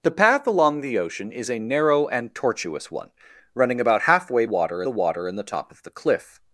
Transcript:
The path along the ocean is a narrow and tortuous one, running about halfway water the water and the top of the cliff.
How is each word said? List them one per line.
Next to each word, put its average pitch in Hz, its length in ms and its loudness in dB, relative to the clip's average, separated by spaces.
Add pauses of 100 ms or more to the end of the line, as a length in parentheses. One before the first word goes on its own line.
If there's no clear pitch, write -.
The 165 60 4
path 220 380 2
along 156 340 2
the 131 160 -2
ocean 95 340 -4
is 113 160 -8
a 120 120 -4
narrow 147 480 2
and 120 260 -4
tortuous 87 560 -4
one, - 220 -10 (420)
running 123 260 0
about 117 240 2
halfway 160 440 2
water 87 380 -2
the 110 80 -2
water 90 380 -2
and 92 100 -8
the 104 40 -8
top 85 280 -8
of - 120 -20
the - 80 -16
cliff. - 500 -4 (140)